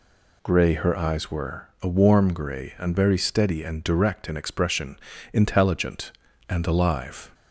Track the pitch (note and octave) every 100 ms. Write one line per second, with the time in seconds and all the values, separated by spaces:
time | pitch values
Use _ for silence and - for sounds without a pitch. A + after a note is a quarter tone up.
0 | _ _ _ _ - F2+ E2+ D#2 F2+ F2+
1 | D#2+ D#2+ - D#2 C2+ - - _ F#2 F2+
2 | G2+ G#2 F#2+ E2 C#2+ C2+ C2+ - F2+ F2
3 | G2 F#2 - - G#2 D#2+ D#2 D#2+ F2+ E2+
4 | G#2 - - D#2 - - F2 - C#2 C#2
5 | - - - A2+ G#2 G2 F#2+ E2 C2 -
6 | - _ _ _ - F2 E2+ E2+ F2 C#2+
7 | B1+ - - _ _